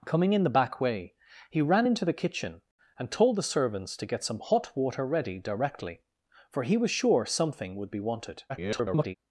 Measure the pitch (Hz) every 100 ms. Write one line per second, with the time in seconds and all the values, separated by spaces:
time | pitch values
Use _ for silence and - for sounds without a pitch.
0 | - 160 185 202 175 131 127 - 127 107
1 | 87 _ _ - - 156 147 196 247 233
2 | 170 - 170 - 92 85 _ _ _ -
3 | 127 - 240 202 - 151 127 101 95 -
4 | 104 113 - 113 - - - - 131 135
5 | 135 160 104 95 104 104 139 - 87 85
6 | _ _ _ - _ 143 123 226 226 -
7 | 247 147 107 - 160 - 92 98 101 104
8 | 107 117 - - - 135 95 110 107 156
9 | 123 92 _